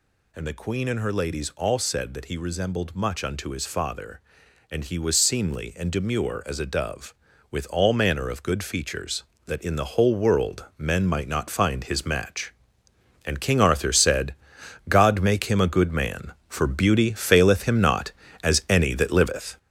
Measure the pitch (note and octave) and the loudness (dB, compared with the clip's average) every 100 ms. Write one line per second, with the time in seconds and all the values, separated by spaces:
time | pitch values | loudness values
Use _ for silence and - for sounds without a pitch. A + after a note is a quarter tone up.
0 | _ _ _ - D#2 D2+ - B2 B2+ A#2 | _ _ _ -10 -8 -8 -6 -4 -2 -2
1 | G#2+ G2+ E2 D#2 D2 - F#2+ B2+ - C#2+ | -2 -2 -2 -4 -8 -4 -2 0 -2 -4
2 | B1 C2 - E2+ F2 E2+ F#2 F2+ D#2+ E2+ | -6 -12 -10 -8 -6 -4 -4 -4 -6 -4
3 | G#2+ F2 C#2 C#2+ - C2+ - F#2 D2 B1 | -4 -4 -8 -8 -8 -8 -6 -4 -4 -6
4 | - - _ _ _ _ _ D#2 C#2 F2 | -14 -18 _ _ _ _ _ -8 -6 -4
5 | D#2+ D2 - B2 F#2 C2 A1+ E2 F2 F#2+ | 0 2 0 0 -2 -4 -8 -6 -4 -2
6 | G2+ A#2 C#2 A1+ - C#2 C#2 E2 A#1 - | -2 -2 -4 -6 -8 -8 -4 -4 -4 -8
7 | - _ _ _ _ D2 - E2+ G2+ A#2 | -18 _ _ _ _ -8 -4 2 4 4
8 | G#2 C#2+ B1+ B1 - F#2 - F#2 D2 - | 2 2 -4 -6 -4 -4 -2 -6 -6 -10
9 | E2 - _ _ - D#2 F2 D2+ C#2 - | -8 -10 _ _ -8 -6 -4 -4 -2 2
10 | A#2+ G#2+ A2 D2+ A1 - - - D2+ F2 | 2 4 4 4 0 -6 -18 -8 -2 0
11 | F#2+ D2+ C#2 D2+ - - F2+ C2+ - C#2+ | 0 0 -4 -6 -6 0 0 0 -6 -6
12 | E2 D2 - - - _ _ _ _ _ | -4 -6 -6 -10 -12 _ _ _ _ _
13 | _ _ - C#2+ - C3+ F#2+ D2 C2 - | _ _ -8 -6 0 4 6 4 2 4
14 | - C2+ C2+ - _ - - - - G2 | 4 2 -2 -10 _ -20 -20 -18 2 6
15 | G#2+ G#2 G2 G#2 - G#2 F2+ F2 F2 D#2+ | 6 4 2 0 0 2 4 4 2 0
16 | B1+ G1+ - - _ - D2 C2+ F#2+ A2 | -4 -6 -14 -18 _ -2 -2 2 4 4
17 | A2+ G#2+ - F2+ F#2 F#2+ - A#2 E2+ A1+ | 2 -2 6 8 8 4 2 2 2 2
18 | - _ - - E2 D#2 - F#2 D2 B1 | -4 _ -20 -4 0 0 2 2 2 0
19 | D2+ F2+ D#2+ - - - _ | 2 4 2 0 -12 -16 _